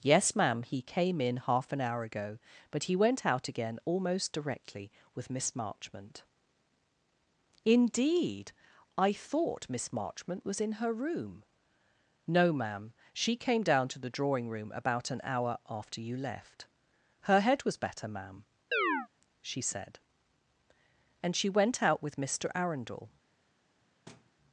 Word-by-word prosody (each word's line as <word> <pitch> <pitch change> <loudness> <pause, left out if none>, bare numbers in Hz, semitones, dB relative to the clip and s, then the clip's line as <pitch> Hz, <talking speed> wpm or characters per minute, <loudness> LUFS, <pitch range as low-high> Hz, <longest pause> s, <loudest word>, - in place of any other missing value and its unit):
"Yes, 155 - +7
ma'am, 135 - +3
he 130 +1 -4
came 175 +4 0
in 125 0 +1
half 125 +1 0
an 140 - -2
hour 120 -2 -1
ago; 105 -1 -7 0.3
but 150 -1 -2
he 185 - +1
went 225 +7 +4
out 125 +3 +2
again 115 -4 -4
almost 180 +2 0
directly 125 -9 -7 0.2
with 125 - -9
Miss 130 0 -2
Marchmont." 100 +1 -9 1.4
"Indeed! 235 - +4 0.5
I 190 +3 +5
thought 300 +10 -2
Miss - - -4
Marchmont 180 +1 -6
was 200 +2 -3
in 215 +1 -2
her 235 -1 +1
room?" 290 +9 -5 0.8
"No, 175 +1 +6
ma'am; 110 -5 -4 0.2
she 230 - +2
came 240 -2 +1
down 135 -8 +4
to 140 - -8
the 125 -2 -7
drawing 135 -2 0
room 110 -1 -7
about 120 0 -2
an 125 - -4
hour 120 -3 -1
after 110 0 -8
you 115 +2 -6
left. 135 -1 -9 0.6
Her 195 0 +7
head 265 +6 +4
was - - 0
better, - - -5
ma'am, - - -11 1.0
she - - -5
said." - - -4 1.2
"And 175 0 -1
she 200 +3 +3
went 205 +5 +3
out 155 - +5
with 150 -2 -7
Mister 135 -1 -1
Arundel? 165 - -4
145 Hz, 140 wpm, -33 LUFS, 120-200 Hz, 1.4 s, Yes